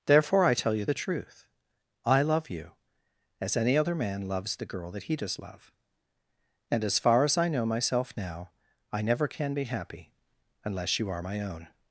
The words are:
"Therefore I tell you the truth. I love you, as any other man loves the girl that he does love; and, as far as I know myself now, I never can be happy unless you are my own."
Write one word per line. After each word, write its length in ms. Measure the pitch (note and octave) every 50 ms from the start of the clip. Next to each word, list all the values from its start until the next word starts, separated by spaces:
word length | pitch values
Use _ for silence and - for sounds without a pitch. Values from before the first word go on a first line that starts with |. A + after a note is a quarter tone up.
| _
"Therefore 400 | - C#3+ D3+ D3+ - - G3 F#3
I 80 | D3+ B2
tell 200 | - - A#2 A2
you 120 | G#2+
the 120 | G#2 D3 C#3+
truth. 540 | - - - F3 B2+ - - - - _ _ _ _ _ _ _ _ _ _ _ _ _
I 180 | A#2+ C3 C3+
love 260 | D3 D#3 D#3 D#3+ D#3 -
you, 260 | F#2 D#2+ - - _ _ _ _ _ _ _ _ _ _ _ _ _ _
as 160 | G2+ G2+ -
any 200 | - A2+ A#2+ C3+
other 180 | D3+ D3+ E3 F3
man 340 | E3 B2 G2+ G2 G2+ G2 F#2+
loves 280 | G2 F#2+ F#2+ G#2+ -
the 80 | - G#2+
girl 260 | - - F#2 E2+ F2
that 120 | F#2 G#2 -
he 120 | - D#3
does 220 | D3 G#2+ F#2 - -
love; 340 | F2+ F2+ F#2+ - - - _ _ _ _ _ _ _ _ _ _ _ _ _ _ _ _ _ _ _ _
and, 140 | A#2 A2+ G#2+
as 140 | - - -
far 240 | - B2 A#2 B2 C#3+
as 120 | D3 -
I 120 | E3+ E3+ F3
know 160 | D#3 B2+ A2+
myself 520 | A2+ A2+ A#2 A#2+ - C3 B2 B2+ - -
now, 340 | - F#2+ F2+ D#2+ E2+ F2+ - _ _ _ _ _ _ _ _
I 100 | - G#2
never 240 | G#2+ A2 A#2+ B2 D3
can 280 | C#3 - - D3 C#3+ C#3
be 100 | C#3+ C3+
happy 480 | A2+ B2 G#2 E2+ _ - E2 - _ _ _ _ _ _ _ _ _ _ _
unless 380 | _ G#2 G2 F#2 F2 E2+ - -
you 80 | A2+ G2
are 140 | F2+ E2+
my 200 | E2+ F#2 G2+ G#2
own." 280 | G2+ G2 E2+ E2 E2 - _ _ _ _